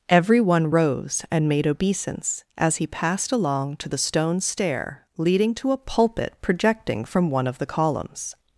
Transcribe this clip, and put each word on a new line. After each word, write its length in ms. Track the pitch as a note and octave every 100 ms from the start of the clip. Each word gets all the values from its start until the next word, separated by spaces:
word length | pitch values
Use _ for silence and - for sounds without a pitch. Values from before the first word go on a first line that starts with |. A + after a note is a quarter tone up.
| -
Every 320 | F3 F3+ A#3
one 300 | G3+ E3+ D#3+
rose 540 | D#3+ D#3+ B2 - - -
and 160 | D#3+ D3+
made 200 | D3 D3+
obeisance 760 | C#3+ F#3 G3 - - - - _ -
as 200 | D#3+ -
he 100 | D#3+
passed 440 | - E3 F#3+ -
along 460 | B3 D#3 C#3 C#3 D3
to 120 | -
the 80 | C#3
stone 440 | - D#3+ D#3+ F3+
stair 640 | - - F#3 B2 - - _ -
leading 360 | E3 F#3+ A3
to 180 | A3+ C4
a 60 | C4
pulpit 560 | - - A3+ - - _
projecting 640 | - F3 G#3+ A3+ - G#2
from 240 | A#2+ F#3 F3
one 180 | C3 B2+
of 120 | B2+
the 80 | C#3+
columns. 680 | - D#3+ A#2 - - - - _